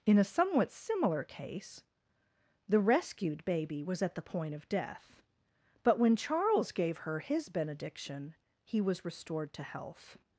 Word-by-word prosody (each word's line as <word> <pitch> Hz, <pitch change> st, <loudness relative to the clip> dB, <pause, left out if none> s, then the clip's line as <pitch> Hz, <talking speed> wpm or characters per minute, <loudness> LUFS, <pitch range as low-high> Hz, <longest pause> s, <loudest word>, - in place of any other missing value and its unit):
In 210 Hz, -1 st, +8 dB
a 200 Hz, -, +8 dB
somewhat 345 Hz, -, +3 dB
similar 440 Hz, -4 st, 0 dB
case, -, -, -11 dB, 0.8 s
the 215 Hz, +2 st, +6 dB
rescued 200 Hz, -, +2 dB
baby 155 Hz, -5 st, -2 dB
was 185 Hz, +4 st, -4 dB
at 185 Hz, -2 st, 0 dB
the 165 Hz, -, -5 dB
point 160 Hz, -3 st, -5 dB
of 150 Hz, -, -12 dB
death, 200 Hz, -, -5 dB, 0.6 s
but 235 Hz, -1 st, +6 dB
when 230 Hz, -1 st, +7 dB
Charles 360 Hz, -, +2 dB
gave 165 Hz, -3 st, -1 dB
her 155 Hz, 0 st, -4 dB
his 300 Hz, -, -2 dB
benediction 150 Hz, -2 st, -6 dB, 0.3 s
he 220 Hz, -, -1 dB
was 190 Hz, -3 st, 0 dB
restored 160 Hz, -3 st, -6 dB
to -, -, -10 dB
health. -, -, -12 dB
185 Hz, 150 wpm, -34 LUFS, 155-230 Hz, 0.8 s, In